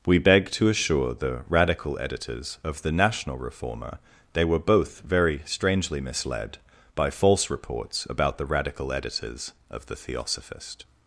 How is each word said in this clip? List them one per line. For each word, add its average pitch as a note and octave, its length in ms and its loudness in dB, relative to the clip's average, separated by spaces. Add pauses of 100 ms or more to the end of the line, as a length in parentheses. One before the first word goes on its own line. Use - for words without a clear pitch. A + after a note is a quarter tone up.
We F2+ 120 6
beg F#2+ 340 6
to - 160 2
assure C#2+ 460 2
the B1 340 -4
Radical E2+ 520 2
editors B1 640 -8
of D#2 180 -6
the D#2 100 -2
National F2 440 0
Reformer A#1 600 -10 (360)
they E2 100 4
were E2 140 4
both - 460 2
very E2 420 2
strangely F#2 540 0
misled B1 580 -6 (360)
by D2 160 0
false G2 400 4
reports - 600 -8
about C#2 280 0
the C#2+ 80 -6
Radical C#2 460 -4
editors C2 600 -8 (180)
of A1+ 160 -12
the - 100 -10
Theosophist. - 880 -10 (220)